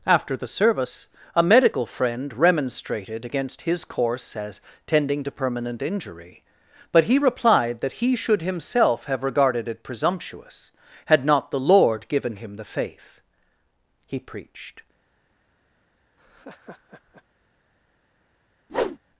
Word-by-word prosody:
After 165 -6 +3
the 125 - -8
service 195 - +1 0.3
a 170 - +5
medical 215 - +5
friend 125 +3 -4
remonstrated 125 - 0
against 135 +1 -4
his 170 0 -1
course 120 0 -3
as 105 -2 -6 0.3
tending 145 -2 +1
to 140 - -6
permanent 120 -3 -4
injury; 90 - -7 0.5
but 165 - +7
he 250 - +3
replied 230 - +3
that 135 +7 -5
he 250 +1 +2
should 220 -5 +1
himself 180 - +3
have 135 -2 -4
regarded 135 -4 +1
it 115 0 -8
presumptuous 155 +9 -4 0.4
had 150 -3 +5
not 150 -2 +2
the 135 - -1
Lord 130 - +4
given 120 -7 -3
him 100 -2 -13
the 110 0 -12
faith. - - -8 0.9
He - - -6
preached - - -14
135 Hz, 115 wpm, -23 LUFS, 120-170 Hz, 0.9 s, but